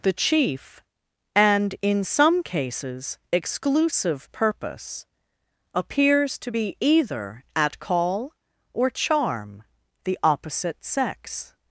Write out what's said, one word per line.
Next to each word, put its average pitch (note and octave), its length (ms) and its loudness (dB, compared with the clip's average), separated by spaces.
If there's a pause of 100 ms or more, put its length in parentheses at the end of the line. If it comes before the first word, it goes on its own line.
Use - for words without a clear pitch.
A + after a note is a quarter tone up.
The G3 100 2
chief - 680 0 (540)
and, G3+ 460 4
in G3+ 220 2
some E4 400 4
cases, B2+ 760 -6 (120)
exclusive C4+ 1000 0
purpose - 760 -4 (680)
appears C#4 640 2
to A#3+ 120 -8
be A3 300 -4
either D#3 640 0 (120)
at D3+ 240 0
call F#3 540 -2 (380)
or B3+ 180 0
charm A#2 720 -2 (400)
the F#3 180 -2
opposite D#3 640 0
sex. - 680 -6 (160)